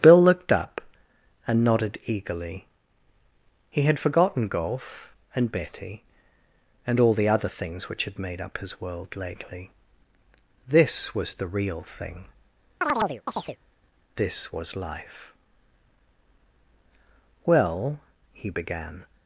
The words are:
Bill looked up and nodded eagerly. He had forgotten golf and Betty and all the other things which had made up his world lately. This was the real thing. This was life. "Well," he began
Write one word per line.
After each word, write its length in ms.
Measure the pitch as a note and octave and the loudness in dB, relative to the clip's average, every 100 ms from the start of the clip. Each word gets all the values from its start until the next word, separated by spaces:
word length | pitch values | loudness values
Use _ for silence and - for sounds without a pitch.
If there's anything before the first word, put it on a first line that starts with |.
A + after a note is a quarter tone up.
Bill 200 | D#3 F3 | 12 10
looked 300 | F3+ F3+ - | 8 4 0
up 300 | F2+ - - - _ _ _ _ _ - | 0 0 -12 -16 _ _ _ _ _ -2
and 160 | A#2 | 2
nodded 360 | A#2 A2+ A2 - | 4 2 0 -6
eagerly. 640 | - G#2+ - F2 E2+ E2 _ _ _ _ _ _ _ _ _ _ _ | -6 -6 -6 -8 -8 -12 _ _ _ _ _ _ _ _ _ _ _
He 140 | - | 0
had 160 | C#3+ D3 | 2 2
forgotten 500 | D3+ E3 F#3 - G#2 | 2 4 2 0 -2
golf 640 | F2 E2 B2+ - - - _ _ B2+ | -2 -4 -6 -10 -18 -20 _ _ -4
and 160 | A#2+ | -2
Betty 520 | G2 D#2+ - F#2+ G#2 _ _ _ _ _ _ _ _ - | -4 -8 -12 -14 -16 _ _ _ _ _ _ _ _ -2
and 120 | A#2+ | 4
all 140 | A#2+ | 4
the 140 | A2 G#2 | 4 2
other 220 | G#2+ F#2+ | 2 0
things 400 | - F2+ F2+ - | -6 -10 -8 -10
which 160 | - - | -6 -8
had 120 | G2 | -8
made 240 | F#2 F2 | -10 -8
up 160 | F#2 - | -10 -10
his 220 | F#2 - | -10 -10
world 360 | F2+ E2+ F2+ G2 | -10 -10 -12 -10
lately. 560 | F#2 F#2 - F2+ F2+ _ _ _ _ _ _ _ _ _ B2 | -10 -12 -14 -14 -16 _ _ _ _ _ _ _ _ _ 4
This 460 | D3+ C#3+ - - | 4 6 0 -2
was 220 | G#2+ F2+ - | -4 -4 -4
the 120 | F#2 | -4
real 340 | G2+ G2+ E2 | -2 -2 -4
thing. 440 | - - F2 F2 F#2+ _ _ _ _ _ E4 B3+ G3+ A#2+ - A3 - - _ _ _ _ _ - | -10 -12 -12 -12 -18 _ _ _ _ _ -2 0 0 -4 -6 -6 -6 -10 _ _ _ _ _ -4
This 360 | F#2+ - - | -2 -2 -4
was 240 | E2+ E2 G2 | -6 -6 -6
life. 560 | E2+ D#2 - - - _ _ _ _ _ _ _ _ _ _ _ _ _ _ _ _ _ _ _ _ _ | -8 -10 -14 -20 -20 _ _ _ _ _ _ _ _ _ _ _ _ _ _ _ _ _ _ _ _ _
"Well," 560 | - E3 F2+ E2+ B2+ D3 _ _ _ | 4 4 4 0 -4 -6 _ _ _
he 180 | - G#2+ | -10 -6
began 560 | F2 E2 E2+ D#2+ E2 - _ | -6 -6 -8 -8 -14 -20 _